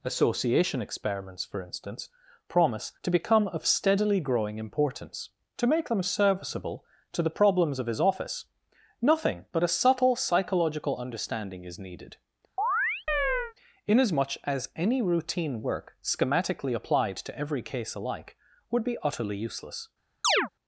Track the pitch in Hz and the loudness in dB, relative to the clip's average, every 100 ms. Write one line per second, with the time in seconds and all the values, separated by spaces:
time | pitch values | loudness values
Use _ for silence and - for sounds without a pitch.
0 | 127 - 131 110 123 131 180 135 101 - | -4 2 2 4 2 2 2 -2 -4 -4
1 | 107 98 95 92 - 98 90 - 98 101 | -4 -4 -6 -10 -6 -6 -6 -8 -8 -8
2 | - _ _ - _ 180 156 107 - _ | -12 _ _ -20 _ 4 4 2 -8 _
3 | - 170 - 220 208 196 - - 196 196 | 0 0 4 4 4 -2 0 2 2 2
4 | 208 202 135 120 107 107 110 - 147 - | 2 2 2 0 0 -2 -4 0 0 0
5 | - - - _ _ - 240 320 320 214 | -12 -12 -14 _ _ 0 2 2 2 -2
6 | 180 - 202 190 - 104 90 110 _ _ | 0 2 4 4 -2 -6 -4 -8 _ _
7 | _ - 160 - 208 180 160 131 117 113 | _ -2 -2 4 4 6 2 0 -2 2
8 | 180 - - - - _ _ _ _ _ | 2 2 -6 -8 -12 _ _ _ _ _
9 | 247 311 - 90 - 165 170 - 254 262 | 2 4 2 0 -2 0 2 4 4 6
10 | 254 247 - 180 190 180 165 151 147 127 | 4 2 2 0 2 0 0 0 -2 -2
11 | 123 117 - 117 101 92 90 90 95 87 | -4 -6 -4 -4 -4 -6 -8 -8 -10 -10
12 | - - _ _ _ - 960 1077 1077 - | -14 -18 _ _ _ -2 0 0 0 -2
13 | - - 523 494 466 _ _ _ - 226 | -2 -2 0 -2 -4 _ _ _ 0 2
14 | 240 151 135 - - 139 - - 185 262 | 2 0 -2 -4 -4 -4 -6 -4 -2 0
15 | 196 170 - - 160 117 127 87 - _ | 0 0 -2 -4 -4 -4 -2 -4 -6 _
16 | - - 131 147 - - 139 117 - 143 | -8 -2 0 2 0 -4 -2 -4 0 0
17 | 110 95 - 117 147 143 - 127 110 104 | 0 -4 -8 -8 -4 -4 -4 -6 -6 -6
18 | 117 92 - _ _ _ _ 240 233 240 | -6 -6 -10 _ _ _ _ 0 0 -2
19 | 147 - 107 101 113 - - - - _ | -4 -2 -2 -2 -4 -6 -10 -12 -14 _
20 | _ _ - 523 262 _ | _ _ 2 2 0 _